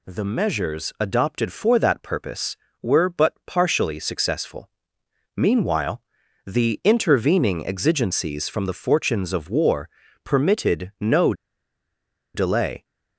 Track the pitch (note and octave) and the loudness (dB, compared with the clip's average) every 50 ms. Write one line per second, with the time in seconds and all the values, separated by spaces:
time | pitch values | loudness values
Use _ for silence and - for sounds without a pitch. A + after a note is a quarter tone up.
0 | _ - F2+ G#2+ G2+ G2 G#2+ D3+ G#3 G#3+ C#3+ G#2 F#2 D#2+ D#2 D#2 - - - _ | _ -8 -6 -4 -4 -2 -2 -2 -2 -2 -2 -2 -2 -2 -4 -6 -8 -10 -6 _
1 | G#2+ G2 G2+ A#2 C3+ D#3 _ - A#2+ F2+ - - - A3 B3 A3 C#3+ G2+ F2+ - | -4 -2 0 0 0 0 _ -4 -4 -4 -4 -2 2 2 4 4 4 2 0 0
2 | - - - D2 - D2+ A#1 - - - - _ _ _ _ _ - A2+ C3+ D#3+ | -4 -6 -6 -6 -4 -8 -8 -8 -8 -10 -10 _ _ _ _ _ -2 2 4 4
3 | F3 F#3 F3 - D3+ - _ _ _ - - F3+ F3+ E3+ - - G#2 E2 D2+ D#2 | 4 2 2 2 2 2 _ _ _ -4 0 0 2 2 2 0 0 -2 -2 -6
4 | - - F2+ - - - D#2 - - - - - - _ _ _ _ _ _ _ | -8 -8 -6 -4 -2 -2 -2 -4 -6 -10 -12 -14 -14 _ _ _ _ _ _ _
5 | _ _ _ _ _ _ _ - A#2+ G3 B3 B3 D3+ F#2 E2 D#2 D2 D2 G#2+ - | _ _ _ _ _ _ _ 0 0 2 2 2 2 0 0 0 0 -2 -4 -6
6 | _ _ _ _ _ _ _ _ _ G2 F#2+ A#2+ A#2 A#2 A2+ - - G3 A#3 A3 | _ _ _ _ _ _ _ _ _ -2 0 2 2 2 0 2 2 2 2 2
7 | - F3 D3 A#2+ A2 C#3+ F3+ F#3 C3+ G#2 F2+ E2 - - F#2+ F2+ G2+ D3 E3+ C#3+ | 4 4 4 4 4 2 2 4 2 2 0 0 -4 -6 -6 0 0 0 2 2
8 | B2 F#2+ - - - D#2 D2 D2 - - - G#2+ G2 F#2 F2 - - B2 C#3+ D#3 | 0 -2 -2 -4 -6 -6 -6 -6 -8 -6 -4 -4 -2 -2 -4 -4 0 0 0 2
9 | - - A#2+ G2+ F#2 E2 F2+ E2+ D2+ D#2+ G#2 C#3+ E3 C3+ E2+ D2 D2 - _ _ | 2 -2 -2 -2 -2 -2 -4 -4 -4 -2 -2 0 2 2 0 0 -4 -12 _ _
10 | _ _ _ _ _ - C#3+ C3 C#3 F3 G#3 - - G#2 F2 D2+ F2+ F#2+ _ _ | _ _ _ _ _ -2 0 2 2 2 0 2 2 0 0 0 -2 -12 _ _
11 | G2+ G#2+ C3+ E3+ F3+ C#3 G2+ _ _ _ _ _ _ _ _ _ _ _ _ _ | 0 2 2 4 2 2 0 _ _ _ _ _ _ _ _ _ _ _ _ _
12 | _ _ _ _ _ _ _ - F#2+ F2+ G2 A#2 G#2 D2 A#1+ - _ _ _ _ | _ _ _ _ _ _ _ -2 0 0 2 0 0 -2 -4 -10 _ _ _ _
13 | _ _ _ | _ _ _